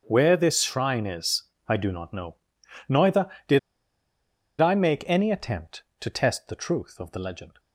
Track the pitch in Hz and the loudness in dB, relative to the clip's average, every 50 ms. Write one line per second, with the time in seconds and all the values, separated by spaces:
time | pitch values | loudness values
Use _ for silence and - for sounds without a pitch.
0 | _ - 113 123 143 165 180 170 170 165 - - - - - 131 131 135 131 117 | _ 2 2 4 6 6 4 4 4 2 2 0 -4 -2 -4 -4 -2 -2 -2 -2
1 | 104 98 90 85 - - - - _ _ _ _ _ - 113 104 98 98 90 87 | -4 -4 -6 -6 -4 -4 -4 -4 _ _ _ _ _ -2 -2 0 0 -4 -4 -4
2 | 85 - - 95 87 85 - _ _ _ _ _ _ _ - - - - 131 143 | -10 -10 -10 -10 -10 -10 -14 _ _ _ _ _ _ _ -20 -20 -4 0 2 4
3 | 180 196 190 202 185 - - - _ - 143 139 _ _ _ _ _ _ _ _ | 4 4 2 0 -2 -2 -10 -20 _ 2 2 2 _ _ _ _ _ _ _ _
4 | _ _ _ _ _ _ _ _ _ _ _ - 160 170 196 202 185 165 147 - | _ _ _ _ _ _ _ _ _ _ _ 0 2 2 4 2 2 2 0 0
5 | - - 175 180 202 220 202 - - - 107 85 80 _ - - _ _ _ _ | -2 0 0 0 2 0 -2 -4 -4 -6 -6 -6 -6 _ -20 -20 _ _ _ _
6 | - 113 - - - 123 - - _ - - - - - 175 143 - - - - | -8 -8 -2 0 0 0 0 -2 _ -12 -12 -12 -4 -4 -4 -4 -4 -10 -14 -14
7 | 92 85 - 92 92 95 85 - 85 82 _ _ _ _ | -14 -10 -8 -8 -8 -8 -10 -10 -16 -20 _ _ _ _